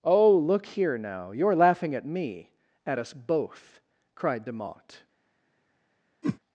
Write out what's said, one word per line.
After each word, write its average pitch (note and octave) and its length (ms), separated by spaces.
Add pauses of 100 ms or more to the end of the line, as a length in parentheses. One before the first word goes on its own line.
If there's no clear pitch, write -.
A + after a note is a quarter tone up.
Oh, G3+ 320
look F#3 300
here, E3 340
now, F#2+ 340
you're F3 240
laughing E3+ 380
at A#2+ 120
me, C#3+ 460 (340)
at C3+ 140
us - 160
both!" C#3 680 (340)
cried B2 300
Demotte. A2 600 (1500)